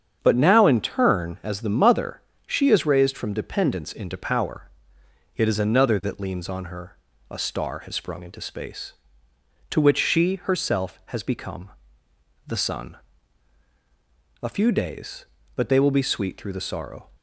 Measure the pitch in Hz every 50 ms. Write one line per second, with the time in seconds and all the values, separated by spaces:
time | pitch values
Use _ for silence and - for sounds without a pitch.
0 | _ _ _ _ _ 127 123 123 139 175 208 226 214 165 127 110 - - - -
1 | 254 208 110 90 85 85 85 - - 104 104 101 117 107 101 127 190 233 214 -
2 | 82 - - - _ _ _ _ _ - - - 277 277 233 175 - 156 139 135
3 | 135 135 - - - 107 101 107 - - - 202 190 143 95 87 78 - - -
4 | 101 87 92 - - - 127 123 101 - - - - - - _ _ _ _ -
5 | _ _ _ _ _ _ _ - 113 107 107 104 104 107 113 127 135 120 110 98
6 | 98 98 - - 98 95 92 90 87 - 92 92 92 90 87 90 90 92 - _
7 | _ _ _ _ _ _ - - - - - 95 85 67 71 76 - - - -
8 | - - 85 87 90 87 - - - - _ 85 73 - - - - - - _
9 | _ _ _ _ _ _ _ _ _ _ _ _ _ _ - 160 147 143 143 -
10 | - - - 165 170 185 190 180 - - 226 - - - 113 95 95 92 - -
11 | _ - - 113 - - 123 - - 98 85 85 95 101 - - _ - _ _
12 | _ _ _ _ _ _ _ _ _ 147 - - - - 87 60 60 - - -
13 | _ _ _ _ _ _ _ _ _ _ _ _ _ _ _ _ _ _ _ _
14 | _ _ _ _ _ _ _ _ - 117 - - 208 240 196 120 92 80 71 -
15 | - - - - - _ _ _ _ _ _ - 120 - 135 135 139 143 135 139
16 | 131 - - - 101 92 - - - 104 90 95 - - - 85 73 58 58 -
17 | - - - _